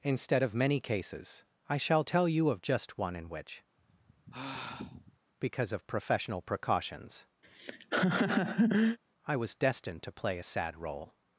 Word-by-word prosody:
Instead 135 -1 +3
of 125 -5 +1
many 135 +3 +4
cases, 105 -8 -4 0.3
I 145 - +1
shall 155 +3 +4
tell 175 +3 +3
you 160 -1 +3
of 115 -12 +1
just - - -1
one 90 -3 -3
in 85 -1 -10
which, 85 - -10 1.8
because - - -2
of - - -5
professional - - -1
precautions, - - -2 2.0
I 150 -2 +1
was 115 -3 -1
destined 130 - 0
to - - -8
play 95 -2 -3
a 85 - -9
sad 80 -3 -2
role. 80 -2 -9
125 Hz, 130 wpm, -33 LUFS, 90-145 Hz, 2.0 s, many